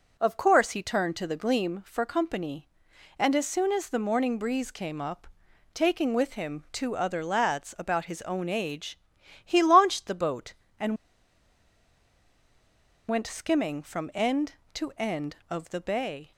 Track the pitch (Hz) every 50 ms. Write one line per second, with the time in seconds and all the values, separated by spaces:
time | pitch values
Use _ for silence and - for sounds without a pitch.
0 | _ _ _ _ - 220 - - - 392 381 277 220 - - 208 180 - - 208
1 | 185 170 165 - 190 160 156 160 - 226 262 233 190 175 170 196 190 - - -
2 | 233 - - 339 339 330 - 214 170 151 139 156 - _ _ _ _ _ _ -
3 | - - - - - 277 277 294 285 - - 359 381 392 403 403 330 - - 233
4 | 214 202 220 247 262 254 233 214 208 233 254 262 247 - - - 196 156 151 151
5 | 143 147 175 - - - - _ _ _ _ _ _ _ _ - 320 349 349 -
6 | 320 254 233 233 277 269 - 220 170 151 147 151 - - - - 269 247 208 -
7 | 180 185 180 165 160 165 190 220 240 190 147 147 - - - - 175 - 180 170
8 | 165 - 170 - - - 185 185 180 175 190 226 196 151 147 151 - - - _
9 | _ _ _ _ _ - - - _ - - 349 339 320 330 370 403 381 - -
10 | - - 190 175 180 156 135 120 - - - _ _ _ _ _ 208 220 214 -
11 | _ _ _ _ _ _ _ _ _ _ _ _ _ _ _ _ _ _ _ _
12 | _ _ _ _ _ _ _ _ _ _ _ _ _ _ _ _ _ _ _ _
13 | _ - 226 226 226 - - - - - 320 302 220 156 147 147 151 - - 175
14 | 156 - - - 214 247 262 285 302 285 - _ _ _ _ - 311 285 - -
15 | 226 220 208 151 147 147 - - _ _ 175 170 165 - - 175 - - 202 233
16 | 262 214 151 139 151 - _